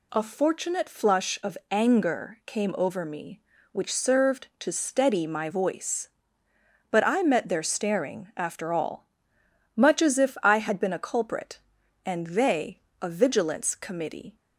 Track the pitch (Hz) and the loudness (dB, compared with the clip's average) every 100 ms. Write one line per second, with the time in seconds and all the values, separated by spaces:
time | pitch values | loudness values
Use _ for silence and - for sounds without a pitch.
0 | _ 220 220 - 302 320 349 349 311 - | _ -4 -4 0 0 0 -4 -4 -6 -2
1 | 214 185 - - 208 170 _ 202 240 233 | 2 2 0 -6 -8 -10 _ 0 4 4
2 | 175 156 - 220 - 220 202 - 180 185 | 2 -4 -8 -16 -10 -4 -4 0 -2 -2
3 | 160 151 - - _ _ _ 196 196 - | -8 -10 -12 -18 _ _ _ -6 -4 -2
4 | - 262 269 269 - _ - - - - | 2 4 2 0 -10 _ -6 -6 -2 2
5 | 277 190 160 156 160 185 185 - - - | 2 2 -2 -6 -4 -2 -2 -2 -8 -8
6 | - _ _ _ _ _ _ _ _ 220 | -8 _ _ _ _ _ _ _ _ 2
7 | 214 320 349 240 180 175 160 - 208 208 | 4 2 4 2 2 -4 -2 -2 0 0
8 | 147 110 185 - 170 - 165 170 - - | -2 -8 -12 -8 -8 -6 -2 -2 -2 -6
9 | _ _ _ _ _ _ _ - 269 311 | _ _ _ _ _ _ _ 4 4 6
10 | 320 254 269 - 202 214 214 185 190 165 | 2 4 2 4 4 4 2 -2 -2 -2
11 | - 240 226 - - - _ _ _ _ | -4 -4 -2 -6 -8 -20 _ _ _ _
12 | - 175 170 180 262 170 - 180 _ _ | -6 -4 -2 2 2 2 -4 -12 _ _
13 | 180 170 262 233 160 147 - - - 175 | -8 2 4 4 0 -2 -4 -6 -8 -6
14 | 156 - - _ _ | -6 -8 -14 _ _